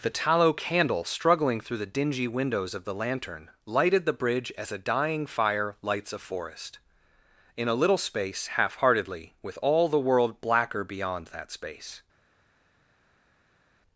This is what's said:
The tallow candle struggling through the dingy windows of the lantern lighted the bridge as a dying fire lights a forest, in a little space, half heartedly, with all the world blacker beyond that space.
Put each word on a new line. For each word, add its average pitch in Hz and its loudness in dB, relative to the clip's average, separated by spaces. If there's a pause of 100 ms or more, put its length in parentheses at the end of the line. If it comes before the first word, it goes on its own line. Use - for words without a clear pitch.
The 117 -2
tallow 165 4
candle 147 0
struggling 151 2
through 120 -6
the 104 -2
dingy 127 -2
windows 117 -2
of 95 -8
the 101 -4
lantern 98 -6 (160)
lighted 165 2
the 143 0
bridge 123 0
as 107 -6
a 101 -6
dying 147 -2
fire 104 0
lights 104 -2
a 107 -8
forest, - -8 (760)
in 120 -2
a 117 2
little 175 4
space, - -4
half - 0
heartedly, 95 0
with 98 -8
all 160 4
the 147 4
world 123 4
blacker 117 0
beyond 92 -4
that 80 -12
space. - -12 (1900)